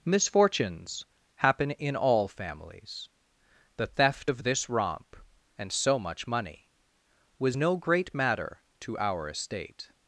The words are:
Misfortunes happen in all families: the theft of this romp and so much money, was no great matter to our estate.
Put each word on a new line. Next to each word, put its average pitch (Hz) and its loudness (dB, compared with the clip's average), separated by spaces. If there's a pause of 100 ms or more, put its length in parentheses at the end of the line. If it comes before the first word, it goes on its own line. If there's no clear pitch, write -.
Misfortunes 170 2 (300)
happen 143 2
in 143 -4
all 113 4
families: - -12 (680)
the 113 0
theft - 2
of 120 -4
this 127 0
romp 104 -2 (420)
and 98 -8
so 135 2
much 87 -6
money, 113 -6 (680)
was 131 0
no 160 2
great 175 0
matter 123 -2 (200)
to 113 -6
our 92 -2
estate. - -10 (160)